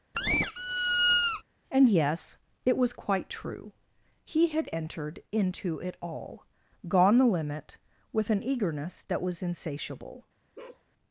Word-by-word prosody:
And, 265 -2 +6
yes, 160 -4 0 0.3
it 255 - +2
was 245 -1 +1
quite 200 -5 -3
true, - - -9 0.5
he 330 +1 +2
had 320 0 -3
entered 155 -1 -7
into 185 -5 -2
it 180 0 -8
all, 170 -1 -10 0.4
gone 190 +5 +5
the 260 - +6
limit, 155 - -2 0.4
with 220 -1 -1
an 210 -3 0
eagerness 180 - -4
that - - -3
was 180 -1 -4
insatiable. 175 - -7
185 Hz, 115 wpm, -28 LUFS, 165-240 Hz, 0.5 s, And